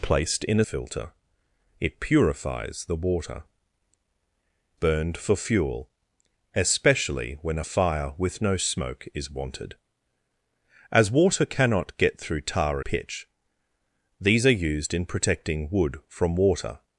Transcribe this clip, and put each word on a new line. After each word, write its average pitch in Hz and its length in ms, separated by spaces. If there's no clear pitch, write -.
Placed - 440
in 107 140
a 110 60
filter - 480
it - 200
purifies 71 880
the 87 80
water. 85 480
Burned 80 420
for - 200
fuel, 71 540
especially 71 880
when 80 160
a 78 60
fire 78 560
with 90 220
no 98 160
smoke 65 580
is 73 160
wanted. 67 440
"As 113 200
water 165 340
cannot 120 540
get - 200
through 76 240
tar 73 420
pitch, - 440
these 110 240
are 120 160
used 76 320
in 87 140
protecting 80 640
wood 82 360
from 85 280
water. 87 460